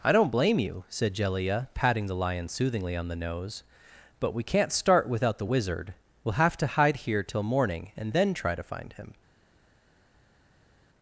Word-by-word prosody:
"I -, -, +5 dB
don't 220 Hz, +1 st, +6 dB
blame 215 Hz, +3 st, +4 dB
you," 95 Hz, -, -3 dB
said 110 Hz, -4 st, -1 dB
Jellia, 95 Hz, +4 st, -1 dB
patting 120 Hz, -5 st, +2 dB
the 95 Hz, -, -4 dB
lion 90 Hz, -1 st, -3 dB
soothingly 105 Hz, -4 st, -2 dB
on 85 Hz, 0 st, -5 dB
the 85 Hz, -, -6 dB
nose. 85 Hz, +4 st, -7 dB, 0.6 s
"But -, -, -1 dB
we 120 Hz, +1 st, -3 dB
can't 195 Hz, -, +2 dB
start 185 Hz, -3 st, +5 dB
without 115 Hz, -2 st, 0 dB
the 100 Hz, -, -5 dB
Wizard. 100 Hz, -8 st, -2 dB, 0.3 s
We'll -, -, -2 dB
have 165 Hz, +1 st, +5 dB
to 155 Hz, -, 0 dB
hide 150 Hz, 0 st, +4 dB
here 110 Hz, -4 st, -2 dB
till 105 Hz, +1 st, -4 dB
morning 105 Hz, -7 st, -1 dB
and 110 Hz, 0 st, -6 dB
then 190 Hz, +2 st, +3 dB
try 85 Hz, -, -2 dB
to -, -, -9 dB
find -, -, -11 dB
him." -, -, -16 dB
110 Hz, 180 wpm, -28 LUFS, 90-135 Hz, 0.6 s, don't